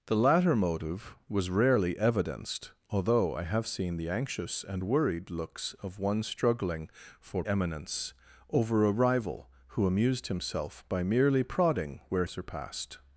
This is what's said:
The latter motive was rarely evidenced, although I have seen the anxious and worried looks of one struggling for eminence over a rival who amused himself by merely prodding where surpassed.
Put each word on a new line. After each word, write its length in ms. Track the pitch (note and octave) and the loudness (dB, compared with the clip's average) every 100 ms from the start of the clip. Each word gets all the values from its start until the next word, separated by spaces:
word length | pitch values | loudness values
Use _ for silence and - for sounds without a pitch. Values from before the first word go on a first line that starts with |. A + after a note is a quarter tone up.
| - | 0
The 80 | |
latter 400 | A2 B2 E3+ F3+ | 2 4 4 4
motive 600 | B2 F2+ E2 D#2 F#2 - - _ | 2 2 0 -4 -6 -8 -20 _
was 200 | G2+ F2+ | -2 2
rarely 480 | F#2 B2+ B2 F2+ - | 4 4 4 2 2
evidenced, 720 | A2 A#2 E2 A#1 G1+ - - _ _ | 2 2 -2 -6 -10 -12 -12 _ _
although 460 | G#2 F#2 A#2 F2 | -2 2 2 2
I 80 | C2 | -2
have 240 | E2+ A2 A2 | -2 -2 -2
seen 300 | - F2+ E2+ | -4 -2 -2
the 120 | E2 | -2
anxious 540 | G2 C3+ - E2+ - | -2 -4 -6 -6 -8
and 200 | - F#2 | -6 -4
worried 480 | F#2 C#3 C3+ E2+ F#2+ | 0 0 0 -2 -6
looks 440 | E2 D#2+ - - - | -8 -8 -10 -12 -10
of 160 | F#2+ G2 | -12 -4
one 240 | G2 G#2 | 0 0
struggling 640 | G#2+ - A#2+ A#2 F#2 D#2+ D#2 - - - | -4 0 2 2 -2 -4 -10 -16 -20 -20
for 240 | - G2 | -6 -4
eminence 720 | E2 G2+ F2 D#2 - - - - - - - | 0 0 0 -2 -8 -8 -10 -14 -20 -20 -2
over 360 | - A2+ A2 | 0 2 4
a 60 | G#2 | 4
rival 600 | G#2 B2 B2+ G#2 C2 - - - | 4 2 2 -2 -8 -12 -20 -6
who 120 | - F#2+ | 0 2
amused 400 | F#2+ B2 B2+ - | 4 2 0 -4
himself 580 | F2+ - F2+ D2+ - - | -6 -4 -4 -6 -10 -4
by 140 | F#2 | -2
merely 420 | F2+ A#2 C#3 C3+ | 2 4 4 2
prodding 560 | B2+ - F3 A2+ D2 C2+ - | 0 0 2 0 -4 -8 -4
where 160 | F#2 F2 | -2 0
surpassed. 680 | - - D#2+ C2+ - - - - | -4 -8 -10 -10 -12 -14 -16 -20